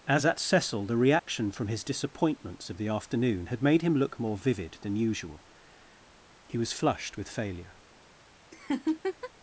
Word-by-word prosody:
As 140 Hz, +2 st, +4 dB
at 165 Hz, -, +4 dB
Cecil, 120 Hz, -, +3 dB
the 115 Hz, -, 0 dB
reaction 125 Hz, -5 st, +4 dB
from 110 Hz, +2 st, -5 dB
his 110 Hz, -1 st, -3 dB
disappointments -, -, -2 dB
of -, -, -9 dB
the 105 Hz, -1 st, -3 dB
afternoon 110 Hz, -3 st, 0 dB
had 125 Hz, +1 st, -5 dB
made 150 Hz, +4 st, +6 dB
him 170 Hz, -2 st, +3 dB
look 135 Hz, -1 st, +1 dB
more 110 Hz, -3 st, -2 dB
vivid 95 Hz, -5 st, -2 dB
than 100 Hz, -1 st, -3 dB
usual. 105 Hz, -9 st, -2 dB, 1.0 s
He -, -, -6 dB
was 115 Hz, -1 st, 0 dB
flushed -, -, -1 dB
with -, -, -8 dB
failure. 95 Hz, -2 st, -7 dB
115 Hz, 155 wpm, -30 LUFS, 100-135 Hz, 1.0 s, made